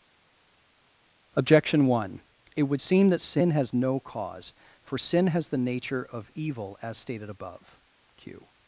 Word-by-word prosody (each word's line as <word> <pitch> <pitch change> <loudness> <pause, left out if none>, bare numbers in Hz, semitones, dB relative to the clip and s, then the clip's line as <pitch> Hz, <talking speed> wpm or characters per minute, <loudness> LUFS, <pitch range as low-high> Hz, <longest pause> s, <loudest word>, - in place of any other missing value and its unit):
Objection 150 +1 +5
one: 115 -7 0 0.4
It 150 - +2
would 140 -1 -1
seem 190 +6 +5
that 175 -3 +2
sin 175 - +3
has 140 -6 0
no 130 +2 0
cause. - - -10 0.3
For 135 - -6
sin 175 +8 +2
has 170 -3 -1
the 145 - -2
nature 125 +1 -3
of 115 -4 -12
evil, 115 -11 -8
as 115 -1 -9
stated 110 -5 -9
above 105 - -15 0.4
(Q. - - -19
135 Hz, 145 wpm, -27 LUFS, 120-155 Hz, 0.4 s, Objection